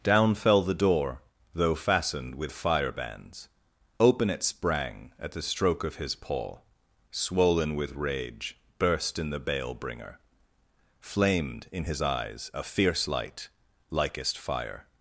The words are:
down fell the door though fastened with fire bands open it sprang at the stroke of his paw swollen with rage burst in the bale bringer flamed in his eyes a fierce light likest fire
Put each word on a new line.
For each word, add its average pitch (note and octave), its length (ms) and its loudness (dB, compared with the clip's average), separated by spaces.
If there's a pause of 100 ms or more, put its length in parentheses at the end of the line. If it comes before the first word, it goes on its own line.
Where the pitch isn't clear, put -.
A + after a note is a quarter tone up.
down G#2+ 320 6
fell G2+ 260 6
the F#2 120 0
door D#2+ 480 2 (320)
though E2 220 2
fastened D#2 600 0
with C#2 160 -6
fire D2 400 0
bands G#1 580 -12 (500)
open A#2+ 300 6
it F2 140 -4
sprang B1+ 760 -4
at - 140 -8
the E2 80 -8
stroke - 420 0
of D#2 140 -6
his C#2+ 180 -6
paw A1 440 -8 (520)
swollen E2+ 640 2
with C#2+ 180 -4
rage C2+ 640 -6 (220)
burst F2 400 0
in D#2 100 -2
the D2 100 -4
bale C2 340 -4
bringer A#1 460 -10 (800)
flamed E2+ 720 0
in E2+ 140 -6
his D2 180 -4
eyes A#1 520 -4
a D2 100 -6
fierce - 440 0
light B1 420 -6 (400)
likest D2+ 480 -4
fire A#1 500 -8 (140)